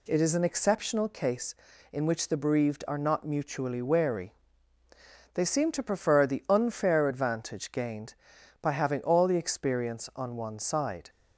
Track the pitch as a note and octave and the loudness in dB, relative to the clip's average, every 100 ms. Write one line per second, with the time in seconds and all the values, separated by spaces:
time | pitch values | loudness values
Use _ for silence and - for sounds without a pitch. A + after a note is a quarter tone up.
0 | - D#3 D#3+ F3 F3 - - G#3+ - A3 | 0 2 2 2 0 2 2 2 0 -2
1 | G#3+ - C#3 B2+ - - - - - D3 | -4 -2 -2 -2 -8 -12 -20 -20 -10 -2
2 | D3+ E3 - D3+ D3 D3+ D3 C#3+ - D3 | 0 0 0 0 4 4 4 0 -6 -2
3 | D3 D#3 D3+ D3 C#3 - B2+ B2 B2 E3 | 0 0 -2 -4 -4 -6 -4 -4 0 2
4 | D#3 G#2+ F2+ _ _ _ _ _ _ - | 2 -2 -6 _ _ _ _ _ _ -20
5 | - - _ - F3+ C#4 D#4+ C#4+ A#3 F#3+ | -20 -20 _ -4 0 2 0 -2 -4 -2
6 | - D3 C#3 C3+ - G3+ A#3+ - F#3+ D#3+ | 4 4 4 0 2 2 2 0 2 4
7 | C#3+ B2+ C3 A2+ - G#2 - - A#2+ G#2+ | 2 0 -2 -2 -8 -12 -8 -6 -6 -8
8 | G#2+ - _ - - _ D#3 C#3+ C#3+ C#3+ | -12 -18 _ -20 -20 _ -2 0 0 0
9 | - E3+ F#3 F3 - - C#3 B2+ A#2+ A#2 | 4 4 4 2 -2 -4 -2 0 -2 -6
10 | - - B2+ A#2 A2+ G#2+ - D#3 C3 F2+ | -12 -10 -8 -6 -8 -8 -4 -2 -2 -6
11 | - _ _ | -12 _ _